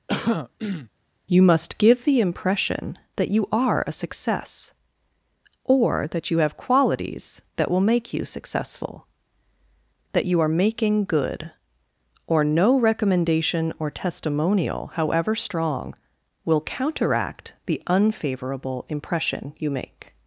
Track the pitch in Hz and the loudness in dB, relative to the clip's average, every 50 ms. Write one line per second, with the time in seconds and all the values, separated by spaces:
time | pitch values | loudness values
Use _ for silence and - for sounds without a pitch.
0 | _ - - 139 - 226 226 165 123 - _ _ 214 202 190 160 127 - _ _ | _ -4 -4 -2 0 0 0 0 -2 -8 _ _ -6 -6 -6 -6 -8 -14 _ _
1 | _ _ _ _ _ - 175 185 185 180 165 160 - - - _ 202 220 247 - | _ _ _ _ _ 4 6 8 8 8 6 4 2 -4 -2 _ 6 6 6 6
2 | - 302 277 254 208 180 170 - - 185 196 190 - - - - - - 180 - | 2 2 2 2 2 0 -2 -2 -2 -2 0 0 -2 -2 -4 -4 -4 -8 -10 -12
3 | _ _ _ - 185 - 196 220 214 - - 226 262 240 165 - - 175 - - | _ _ _ -2 -2 0 2 0 0 0 0 0 2 2 2 0 0 -2 -4 -6
4 | - - - - - 240 202 - - - - - - - _ _ _ _ _ _ | -8 -8 -8 -6 -4 -4 -4 -4 -6 -10 -16 -16 -16 -18 _ _ _ _ _ _
5 | _ _ _ _ _ _ _ _ _ _ _ _ _ - 262 269 233 160 - 80 | _ _ _ _ _ _ _ _ _ _ _ _ _ 2 4 4 4 2 2 0
6 | - - - 170 - - 170 165 156 151 - - - - 247 269 277 208 135 - | -2 -2 -4 -6 -4 0 0 2 2 0 -2 -8 -2 2 4 4 4 2 0 -2
7 | 90 - - - - - - - _ _ _ - - - 180 185 190 214 233 240 | -4 -8 -8 -10 -10 -12 -14 -16 _ _ _ -2 -2 0 2 2 2 2 2 0
8 | 233 - - - - - - - - - - - - - - - - - - - | 0 -2 -4 -4 -4 -4 -6 -8 -8 -4 -4 -4 -4 -4 -8 -8 -8 -10 -10 -14
9 | - _ _ _ _ _ _ _ _ _ _ _ _ _ _ _ _ _ _ _ | -20 _ _ _ _ _ _ _ _ _ _ _ _ _ _ _ _ _ _ _
10 | _ _ - 170 - 175 180 165 160 156 160 165 190 220 220 - 220 208 208 214 | _ _ -2 0 0 2 2 2 2 2 2 2 2 0 0 0 0 2 2 0
11 | 202 - - 151 - 73 65 - - 165 - _ _ _ _ _ _ _ _ _ | 0 0 0 0 0 0 -4 -6 -10 -14 -14 _ _ _ _ _ _ _ _ _
12 | _ _ _ _ _ - 165 156 151 151 151 160 180 233 269 262 233 220 220 - | _ _ _ _ _ 0 0 2 2 2 2 4 4 4 4 4 2 2 2 2
13 | 214 202 185 180 170 165 160 160 160 - - 165 160 160 - - 156 147 - - | 2 2 2 2 2 2 2 0 0 -2 -2 -2 -2 -2 -4 -4 -6 -6 -6 -4
14 | - 180 - - - 156 147 147 156 180 208 196 147 98 64 62 - 143 - - | -6 -4 -4 -2 -4 -2 0 0 0 2 2 2 0 0 -2 -4 -8 -6 -4 -2
15 | 160 151 - 165 170 214 220 - - - - 165 165 160 139 - 65 - - _ | -2 0 0 0 0 0 -4 -4 -4 -4 -4 -2 -2 -2 -2 -4 -6 -8 -12 _
16 | _ _ _ _ _ _ _ _ _ - 160 151 151 - - - 254 302 311 - | _ _ _ _ _ _ _ _ _ 0 0 0 0 -4 -6 -4 -4 -4 -2 -2
17 | - 156 120 117 101 71 73 - _ - - _ _ - 135 - - - 180 196 | 0 0 0 0 0 -4 -6 -12 _ -20 -20 _ _ -4 -4 -4 0 0 2 4
18 | 208 214 208 - - 139 131 - 127 127 135 131 - 135 131 127 - - 156 147 | 4 2 0 0 -4 -4 -4 -4 -6 -6 -6 -6 -6 -6 -6 -6 -6 -6 -6 -8
19 | - - 175 165 - - - - - 143 - _ 160 147 139 131 - - _ _ | -4 -4 -4 -2 -2 -4 -6 -6 -8 -12 -8 _ -4 -4 -2 -4 -6 -8 _ _
20 | - - _ _ _ | -20 -20 _ _ _